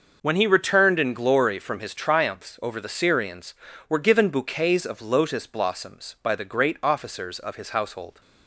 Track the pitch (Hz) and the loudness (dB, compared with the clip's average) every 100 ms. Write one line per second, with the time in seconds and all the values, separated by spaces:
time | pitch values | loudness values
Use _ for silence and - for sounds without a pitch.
0 | _ _ 147 175 214 185 - 196 190 170 | _ _ 0 2 4 4 4 4 4 4
1 | 131 120 120 135 120 95 - - 104 - | 0 0 2 4 4 0 -6 -8 -8 -6
2 | - 160 131 95 - - 120 113 101 - | 0 2 2 -4 -14 -8 -8 -6 -10 -2
3 | 175 147 98 87 - - - - _ 156 | 0 0 -2 -10 -16 -20 -20 -20 _ 0
4 | 156 220 202 139 127 - 165 180 - 107 | 4 6 4 2 -4 -2 0 0 -2 -10
5 | 110 127 156 123 - 113 92 - 98 98 | 0 2 2 -4 -8 -2 -2 -2 -14 -16
6 | - - 113 104 98 113 143 - 135 147 | -20 -8 -4 -4 -4 -4 -4 -2 -2 -2
7 | - - 90 90 104 - 98 113 107 - | -6 -12 -12 -10 -12 -12 -6 -6 -6 -10
8 | 87 _ _ _ | -16 _ _ _